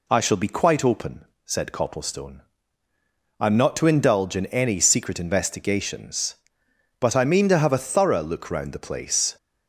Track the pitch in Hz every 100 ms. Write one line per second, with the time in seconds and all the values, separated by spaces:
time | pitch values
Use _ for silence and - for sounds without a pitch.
0 | _ 120 - 101 104 - 170 156 131 113
1 | - 65 _ _ - - 78 - 78 80
2 | - - 69 69 _ _ _ _ _ _
3 | _ _ _ _ 110 107 135 - 160 151
4 | 135 101 92 95 95 127 127 92 - 127
5 | - 90 85 95 - - 101 101 - -
6 | 53 - - - _ _ _ _ _ _
7 | 117 131 131 185 202 175 151 131 - -
8 | 190 95 78 82 - 80 71 73 - 67
9 | 64 - - - _ _